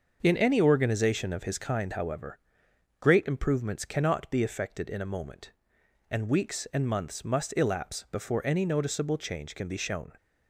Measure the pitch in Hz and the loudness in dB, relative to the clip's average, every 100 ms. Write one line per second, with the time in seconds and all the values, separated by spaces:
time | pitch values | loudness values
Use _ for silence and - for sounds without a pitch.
0 | _ _ 170 175 233 269 151 143 127 107 | _ _ 2 4 4 6 6 6 4 4
1 | 110 110 98 87 - - - 120 95 92 | 2 2 -2 -4 -4 -6 -2 -2 -2 -4
2 | 85 78 69 - _ _ _ _ _ _ | -4 -4 -10 -14 _ _ _ _ _ _
3 | 139 180 - 135 - 135 113 101 - - | 6 6 4 -2 0 0 0 -6 -4 0
4 | 156 160 - 127 113 - 98 - 85 101 | 0 0 0 0 0 -2 -8 -6 -6 -6
5 | 95 95 73 - - _ _ _ _ _ | -4 -6 -8 -14 -20 _ _ _ _ _
6 | _ 113 110 151 - - - 139 131 104 | _ -4 2 0 0 -8 -4 -2 0 0
7 | 80 - 113 131 - - 127 92 - - | -2 -10 -2 -2 0 0 2 0 -4 -10
8 | - 101 - 117 135 160 185 151 143 - | -8 -8 -2 -2 0 0 0 0 -2 -4
9 | 151 156 - 85 73 - 90 92 - 92 | -2 -2 -4 -8 -8 -10 -6 -6 -4 -6
10 | - - _ _ | -8 -18 _ _